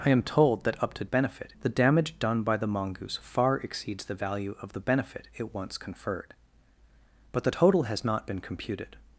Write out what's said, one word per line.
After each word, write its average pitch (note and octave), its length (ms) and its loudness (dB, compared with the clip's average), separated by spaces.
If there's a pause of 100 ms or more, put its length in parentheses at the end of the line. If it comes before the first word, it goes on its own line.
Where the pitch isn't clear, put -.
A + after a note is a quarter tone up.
I C#3+ 60 4
am B2+ 140 6
told C3 400 4
that - 180 -2
up - 140 -2
to G#2 120 -6
benefit - 540 -2
the B2+ 80 0
damage C#3 500 4
done A2+ 220 0
by A2 160 2
the A2 80 -2
mongoose G2 540 -4
far C3 380 0
exceeds - 480 -8
the G2+ 100 -6
value G2 440 -4
of G2+ 140 -12
the G2+ 80 -8
benefit - 540 -4
it A2 180 -8
once F#2+ 240 -10
conferred, - 560 -8 (960)
but B2+ 120 -2
the B2+ 80 2
total F3 340 4
has A2 220 -4
not A2 200 -2
been F#2+ 140 -6
computed. F#2+ 580 -8 (220)